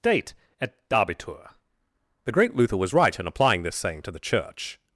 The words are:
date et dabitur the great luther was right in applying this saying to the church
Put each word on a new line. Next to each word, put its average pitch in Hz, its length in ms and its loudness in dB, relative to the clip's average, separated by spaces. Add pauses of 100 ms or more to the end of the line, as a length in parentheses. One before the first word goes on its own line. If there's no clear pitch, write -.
date - 320 0 (260)
et - 160 -6 (140)
dabitur 95 600 -2 (720)
the 123 60 -4
great 208 240 2
luther 117 220 2
was 92 160 0
right 143 260 4
in 87 80 -6
applying 101 360 2
this 85 120 -6
saying 80 280 -6
to - 80 -10
the 80 80 -14
church - 600 -6 (160)